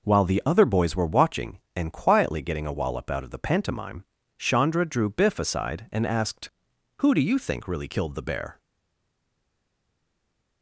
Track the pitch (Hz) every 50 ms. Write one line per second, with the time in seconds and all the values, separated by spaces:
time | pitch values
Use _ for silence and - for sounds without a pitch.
0 | _ 104 104 101 98 87 95 95 - 139 180 208 202 127 98 92 87 82 - 90
1 | 87 80 82 120 160 160 - - 60 57 - - _ _ _ - 165 80 - -
2 | - 180 208 220 165 - - 78 69 85 78 76 76 76 71 71 67 65 64 62
3 | - - 71 69 67 58 - - - - 151 196 202 - 127 110 104 98 107 -
4 | - _ _ _ _ _ _ _ - - 131 117 135 156 160 170 175 156 - 123
5 | 110 104 101 - 196 214 - - 80 - - 71 53 58 71 - - - - 110
6 | 113 82 113 113 110 - - _ - - _ _ _ _ _ _ _ _ _ -
7 | - 294 262 170 131 175 254 269 - - 71 60 - - 90 73 71 71 - -
8 | 85 76 69 69 65 - 69 50 50 - - _ _ _ _ _ _ _ _ _
9 | _ _ _ _ _ _ _ _ _ _ _ _ _ _ _ _ _ _ _ _
10 | _ _ _ _ _ _ _ _ _ _ _ _